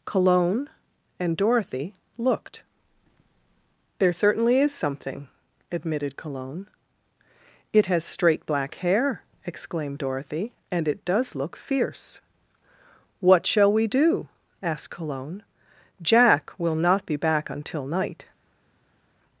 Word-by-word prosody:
Cologne 185 +6 +3 0.5
and 170 -2 -1
Dorothy 200 - 0 0.2
looked. 250 +2 -2 1.4
"There 180 -2 +4
certainly 225 +8 +3
is 290 0 +3
something," 140 - -5 0.5
admitted 150 -5 -3
Cologne. 145 +7 -9 1.0
"It 215 -3 +6
has 175 -3 0
straight 170 -2 +2
black 140 -2 -1
hair," 210 +8 +1 0.2
exclaimed 155 -4 -5
Dorothy, 145 - -4 0.2
"and 170 -3 -1
it 150 - -2
does 210 - 0
look 135 +5 -5
fierce!" 275 -3 -3 1.0
"What 185 -2 +6
shall 205 -1 +5
we 220 +1 +3
do?" 300 - +2 0.3
asked 160 -4 -3
Cologne. 155 +5 -7 0.6
"Jack 225 -4 +6
will 170 -2 0
not 180 +4 +3
be 150 - -2
back 155 0 0
until 145 -1 -6
night." 185 +7 -3
175 Hz, 110 wpm, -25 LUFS, 150-210 Hz, 1.4 s, It